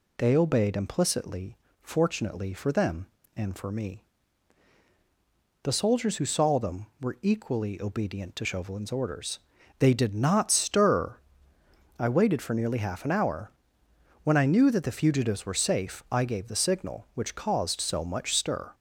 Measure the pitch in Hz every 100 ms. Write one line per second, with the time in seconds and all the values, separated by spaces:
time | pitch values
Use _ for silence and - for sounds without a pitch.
0 | _ - 120 143 170 131 104 98 98 -
1 | 175 - - 92 95 - _ _ - 156
2 | 165 - 107 - 95 92 139 147 156 82
3 | 95 _ _ - 101 95 98 107 104 101
4 | _ _ _ _ _ _ _ _ _ _
5 | _ _ _ _ _ _ 143 - 208 240
6 | 226 - 139 - 156 139 113 92 104 _
7 | 127 - 196 214 - 120 104 98 107 113
8 | 104 98 92 - 110 95 92 98 104 127
9 | 117 73 - - _ _ - _ 135 120
10 | 117 107 139 208 - - - 208 202 101
11 | - - _ _ _ _ _ _ _ -
12 | 120 135 220 147 - 113 117 120 104 90
13 | 139 196 156 80 110 _ _ _ _ _
14 | _ _ 151 151 135 196 277 226 - -
15 | 156 139 117 101 - 92 - 147 95 -
16 | - 123 127 107 101 - - 185 87 58
17 | - - 110 - - 165 87 - - 78
18 | 85 98 - - - 131 - -